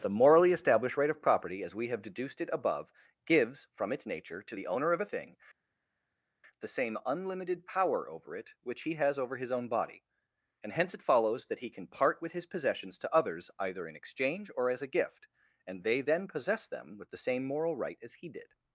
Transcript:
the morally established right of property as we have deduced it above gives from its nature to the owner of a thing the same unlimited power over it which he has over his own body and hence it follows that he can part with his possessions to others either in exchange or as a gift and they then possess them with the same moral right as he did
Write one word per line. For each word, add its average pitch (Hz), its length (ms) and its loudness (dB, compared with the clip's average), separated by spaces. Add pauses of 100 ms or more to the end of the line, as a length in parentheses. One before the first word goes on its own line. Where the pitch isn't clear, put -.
the 101 80 -2
morally 147 420 8
established 123 460 4
right 143 140 2
of 147 100 -4
property 98 400 2
as 87 140 -8
we 117 140 -2
have 113 120 -4
deduced 110 400 -8
it 170 100 -4
above 90 400 -2 (360)
gives 139 440 4
from 104 200 -4
its 143 160 -6
nature 87 360 -6
to - 140 -12
the 98 140 -8
owner 139 260 2
of 170 80 0
a - 60 -4
thing - 320 -8 (1200)
the 110 80 -10
same 113 360 -2
unlimited 180 640 -4
power 151 420 0
over 82 280 -10
it - 260 -12
which 120 200 -8
he 160 120 -2
has 143 240 2
over 127 180 -4
his 123 140 -6
own 123 180 -2
body 107 360 -2 (580)
and 107 120 -8
hence 175 200 -2
it - 80 -16
follows 120 460 4
that 104 100 -4
he 117 120 -8
can 90 180 -12
part - 340 2
with 165 120 -6
his 175 120 -6
possessions 107 540 -4
to - 120 -4
others 95 460 0
either 92 300 -4
in 78 80 -14
exchange 147 600 -6
or 123 140 0
as 123 100 -2
a 139 140 -8
gift - 320 -2 (400)
and 92 160 -10
they 120 200 2
then 170 260 0
possess 175 400 -4
them 95 300 -12
with 95 120 -16
the 92 80 -12
same 127 260 -2
moral 151 320 -2
right 87 240 -4
as - 220 -16
he 175 60 -12
did - 260 -14 (200)